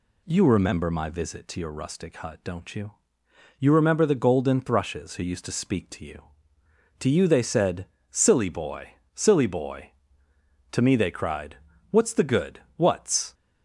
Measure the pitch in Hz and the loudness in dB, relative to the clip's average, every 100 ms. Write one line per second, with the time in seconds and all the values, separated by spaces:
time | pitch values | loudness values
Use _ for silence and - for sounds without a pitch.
0 | _ _ - 175 170 110 92 85 85 82 | _ _ -2 2 6 4 2 0 -2 -4
1 | 78 82 80 - - - 82 76 76 - | -4 -6 -8 -10 -12 -10 -10 -10 -12 -14
2 | 80 - 80 76 95 87 - 110 104 _ | -16 -14 -14 -12 -12 -12 -12 -12 -12 _
3 | _ _ _ _ _ _ 135 156 156 160 | _ _ _ _ _ _ 4 4 4 2
4 | 156 135 123 131 131 131 127 110 92 78 | 2 2 2 2 2 0 0 -2 -2 -12
5 | 76 - 87 87 - - - 92 - - | -12 -8 -6 -6 -8 -10 -6 -8 -8 -18
6 | 73 - _ _ _ _ _ _ _ _ | -16 -18 _ _ _ _ _ _ _ _
7 | 135 156 190 143 113 120 98 87 98 _ | 0 2 4 2 2 0 0 -4 -12 _
8 | _ - - 156 95 87 73 69 67 _ | _ 0 4 4 2 -4 -10 -12 -16 _
9 | _ - - 185 113 85 71 69 - _ | _ 0 4 4 2 -2 -8 -12 -18 _
10 | _ _ _ _ _ _ _ - 123 131 | _ _ _ _ _ _ _ 0 2 2
11 | 92 - 87 76 73 - _ _ _ 208 | 0 -2 -6 -6 -10 -20 _ _ _ 0
12 | 226 - 151 113 69 - _ - 165 - | 2 -2 2 0 -2 -14 _ 0 0 0
13 | - - - _ _ _ | -4 -6 -6 _ _ _